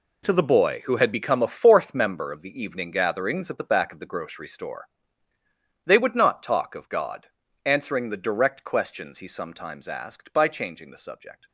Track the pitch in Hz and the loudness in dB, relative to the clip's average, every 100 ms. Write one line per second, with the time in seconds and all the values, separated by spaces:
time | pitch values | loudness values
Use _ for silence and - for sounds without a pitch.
0 | _ _ - 180 143 120 82 64 - 117 | _ _ 2 2 6 6 4 0 -4 2
1 | 120 110 - 127 120 - 240 202 - 135 | 2 2 -2 0 0 6 8 8 6 -2
2 | 107 85 71 76 92 131 101 90 87 92 | -2 -2 -10 -10 -14 -10 -10 -8 -6 0
3 | 90 87 95 175 - - - 101 85 78 | 0 -2 -4 -4 -8 -10 0 0 0 -8
4 | - 87 78 - 76 - 82 - - _ | -10 -8 -8 -12 -12 -10 -10 -12 -16 _
5 | _ _ _ _ _ _ _ _ - 214 | _ _ _ _ _ _ _ _ 4 4
6 | 240 233 190 - - 101 - - - 85 | 4 2 2 2 -2 0 0 -12 -6 -6
7 | 69 52 _ _ _ _ 143 143 - 135 | -6 -10 _ _ _ _ 0 0 0 -4
8 | 120 101 110 104 131 - - 117 98 - | -4 -4 -4 0 0 0 -2 -2 -2 -8
9 | 76 71 92 - 85 85 85 73 76 69 | -16 -14 -10 -8 -8 -10 -12 -12 -10 -10
10 | 62 - - 156 156 - 98 80 76 67 | -10 -14 -4 0 0 0 -10 -10 -20 -16
11 | - - - - _ | -16 -16 -18 -20 _